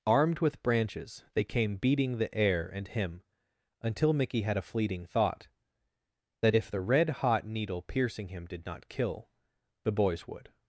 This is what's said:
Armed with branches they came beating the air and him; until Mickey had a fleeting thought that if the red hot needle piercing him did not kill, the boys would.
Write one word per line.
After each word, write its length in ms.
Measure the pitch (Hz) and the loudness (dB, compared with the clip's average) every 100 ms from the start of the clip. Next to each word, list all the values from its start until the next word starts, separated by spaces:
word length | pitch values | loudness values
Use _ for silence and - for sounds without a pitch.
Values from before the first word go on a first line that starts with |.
| - | 4
Armed 320 | 120 156 165 | 4 4 2
with 240 | 156 - | -2 0
branches 600 | 123 117 110 - 73 - _ | 0 2 0 -4 -12 -16 _
they 100 | 110 | -4
came 340 | 104 123 110 101 | -2 -2 -2 0
beating 400 | 127 139 131 120 | 2 2 0 -2
the 160 | 110 | -2
air 340 | 107 104 87 - | 2 2 2 -2
and 200 | 98 95 | -8 -4
him; 360 | 117 92 87 _ _ _ _ _ _ | -2 -4 -6 _ _ _ _ _ _
until 320 | 113 107 156 | -6 2 2
Mickey 280 | 151 131 117 | 2 0 0
had 160 | 104 104 | 0 -2
a 40 | |
fleeting 440 | - 117 107 90 | -2 -2 -2 -4
thought 420 | 87 117 101 - - _ _ _ _ _ _ _ _ _ | -4 0 0 0 -16 _ _ _ _ _ _ _ _ _
that 140 | 113 | 4
if 160 | 110 - | 4 0
the 100 | 101 | -4
red 300 | 95 135 165 | 2 2 2
hot 360 | 123 127 110 104 | 0 2 2 0
needle 360 | 110 104 90 | -4 -4 -4
piercing 480 | - 131 123 - 95 | -4 -2 -2 -2 -8
him 160 | 92 87 | -10 -10
did 200 | 87 90 | -10 -8
not 220 | 85 - | -10 -10
kill, 400 | - 113 - - _ _ _ _ _ | -4 -2 -4 -12 _ _ _ _ _
the 80 | 113 | -2
boys 340 | 101 98 85 - | 2 2 0 -8
would. 240 | - - _ | -14 -16 _